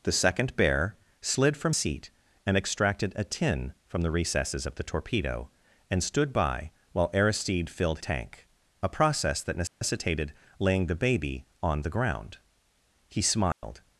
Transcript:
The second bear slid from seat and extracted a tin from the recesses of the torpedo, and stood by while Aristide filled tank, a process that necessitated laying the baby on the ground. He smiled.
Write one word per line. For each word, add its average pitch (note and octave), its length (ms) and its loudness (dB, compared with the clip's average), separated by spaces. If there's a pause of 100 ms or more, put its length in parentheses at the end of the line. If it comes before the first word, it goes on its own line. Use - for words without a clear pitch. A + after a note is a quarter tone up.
The F#2+ 80 0
second F#2+ 440 2
bear D#2+ 400 2 (260)
slid C#3+ 340 2
from D#3 200 0
seat - 380 -4 (360)
and G2 100 4
extracted G2+ 600 0
a G#2 100 -2
tin C#2+ 480 -2 (120)
from F2+ 160 -2
the E2 100 2
recesses E2 540 0
of C#2+ 100 -6
the - 80 -6
torpedo, C#2+ 680 -4 (400)
and F#2 120 2
stood C#3+ 300 0
by D#2 400 0 (220)
while F2 200 2
Aristide G2 560 2
filled D#2+ 300 0
tank, - 480 -6 (360)
a F#2+ 60 0
process D3 540 2
that - 160 -4
necessitated E2+ 760 -2 (280)
laying F#2+ 260 4
the E2+ 100 0
baby D#2+ 500 -2 (180)
on D2+ 180 2
the D#2 80 -2
ground. D#2 480 -4 (720)
He G#2 120 -2
smiled. F#2 600 0 (180)